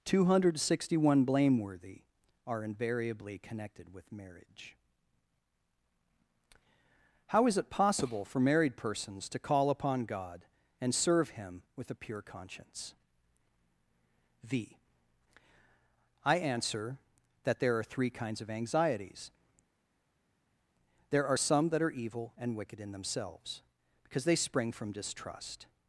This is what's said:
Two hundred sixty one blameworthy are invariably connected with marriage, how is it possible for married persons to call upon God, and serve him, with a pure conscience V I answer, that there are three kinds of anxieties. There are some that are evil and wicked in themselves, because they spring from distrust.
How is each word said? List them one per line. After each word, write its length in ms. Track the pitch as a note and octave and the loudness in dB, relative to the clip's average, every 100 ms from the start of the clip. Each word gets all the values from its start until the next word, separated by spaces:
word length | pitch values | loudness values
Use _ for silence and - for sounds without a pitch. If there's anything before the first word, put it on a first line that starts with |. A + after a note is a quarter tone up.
Two 220 | - F#3+ | 4 4
hundred 340 | F3+ F#3+ F3+ D#3 | 6 6 6 2
sixty 420 | - E3 - E3 | 0 0 2 4
one 240 | D3+ C#3 | 6 6
blameworthy 760 | C3 C3+ C#3+ B2 G2+ F2+ F#2+ F#2+ _ _ _ _ - | 6 4 6 4 0 -12 -16 -18 _ _ _ _ -6
are 160 | A2+ | -4
invariably 760 | G#2+ G#2 A#2 A#2+ A#2 G#2+ G#2 G2 | -4 -4 -2 0 -2 -6 -10 -12
connected 560 | - A2 G#2+ - E2+ | -10 -8 -8 -14 -18
with 180 | F#2 - | -18 -14
marriage, 640 | G#2+ F#2+ F2 - - - _ _ _ _ _ _ _ _ _ _ _ _ _ _ _ _ _ _ _ _ _ _ _ _ _ - | -14 -14 -18 -20 -20 -20 _ _ _ _ _ _ _ _ _ _ _ _ _ _ _ _ _ _ _ _ _ _ _ _ _ 2
how 200 | G3+ B3 | 4 4
is 100 | F#3+ | 2
it 120 | - | -2
possible 560 | - G3+ G3 C3 A2 | 2 2 4 -2 -4
for 160 | G2 C3+ | -2 2
married 340 | C3 D#3 D#3 | 4 6 4
persons 540 | - A2+ G2+ - G2 - | 0 -4 -4 -8 -10 -8
to 100 | - | -10
call 300 | - C#3+ C#3 | 0 2 2
upon 360 | C3+ C#3+ C3 | 0 0 0
God, 400 | A2 G2+ F2+ F2 _ _ _ _ | -2 -6 -8 -14 _ _ _ _
and 120 | B2 | -2
serve 380 | A#2+ F3 E3+ D3 | 0 4 4 2
him, 300 | - F#2+ F2+ _ | -6 -12 -12 _
with 160 | - B2 | -12 -10
a 40 | |
pure 280 | A2+ - G#2 | -10 -8 -10
conscience 720 | - F#2+ F2+ - - - - _ _ _ _ _ _ _ _ _ _ _ _ _ _ _ | -10 -14 -14 -16 -16 -14 -14 _ _ _ _ _ _ _ _ _ _ _ _ _ _ _
V 340 | A2+ B2+ G2+ - _ _ _ _ _ - _ _ _ _ _ _ _ _ | -4 -4 -4 -16 _ _ _ _ _ -20 _ _ _ _ _ _ _ _
I 120 | C#3 E3+ | 2 2
answer, 600 | D#3+ A#2+ - A2 A2 C3+ _ _ _ _ | 2 -2 -2 -4 -6 -8 _ _ _ _
that 160 | - A#2+ | -2 0
there 180 | B2+ A2+ | 2 0
are 60 | |
three 260 | A2 - B2+ | -2 -2 -2
kinds 320 | - A2+ A2 | -2 -8 -6
of 80 | G#2+ | -8
anxieties. 840 | A2 A#2 D#3 E3 G#2+ F#2+ - - _ _ _ _ _ _ _ _ _ _ _ _ _ _ _ _ _ _ | -6 0 2 2 0 -8 -16 -20 _ _ _ _ _ _ _ _ _ _ _ _ _ _ _ _ _ _
There 160 | C#3+ C#3 | 0 2
are 120 | B2+ | 0
some 340 | - D3 E3 | 2 2 4
that 120 | D#3 | 2
are 80 | D#3+ | 0
evil 440 | C3 A2+ A#2 A#2 - | -2 -8 -8 -10 -6
and 180 | A#2+ G#2+ | -6 -4
wicked 240 | G2+ G#2 | -8 -10
in 120 | G2+ | -10
themselves, 680 | G2+ F#2+ C3 F#2+ D#2+ - - _ _ _ _ | -10 -6 -6 -6 -10 -14 -14 _ _ _ _
because 220 | _ C#3 D#3+ | _ -2 2
they 100 | E3+ | 2
spring 360 | - C3+ A#2 | 2 0 0
from 200 | - G#2+ | -4 -8
distrust. 720 | G2+ - - F2+ - - - - _ | -6 -8 -10 -12 -12 -14 -16 -20 _